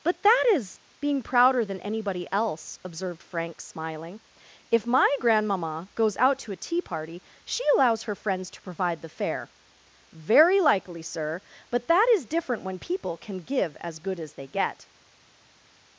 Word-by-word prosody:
"But 350 +3 -1
that 445 +5 +6
is 215 - -5 0.2
being 290 -1 0
prouder 250 0 +5
than 195 -3 -6
anybody 205 -3 -4
else," 200 -5 -2
observed 175 -1 -7
Frank, 165 -2 -6
smiling. 160 +4 -8 0.5
"If 230 0 +3
my 255 +3 +5
grandmama 195 -7 +1
goes 220 -3 +1
out 260 +1 +4
to 210 -6 -7
a 180 - -13
tea 340 +1 -1
party, 165 - -7 0.2
she - - -3
allows 230 -4 +4
her 210 - -4
friends 185 -3 -3
to - - -15
provide 175 -2 -3
the 165 - -10
fare." - - -4 0.6
"Very 310 - +6
likely, 190 - +2
Sir! 160 +2 -5 0.3
but 245 0 -2
that 380 +8 +6
is 340 - 0
different 290 -8 -2
when 190 -1 -6
people 350 - -4
can 190 +2 -8
give 175 - -2
as 165 -2 -7
good 190 -1 -4
as 155 -1 -10
they 135 - -10
get. - - -3
195 Hz, 165 wpm, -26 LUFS, 170-250 Hz, 0.6 s, that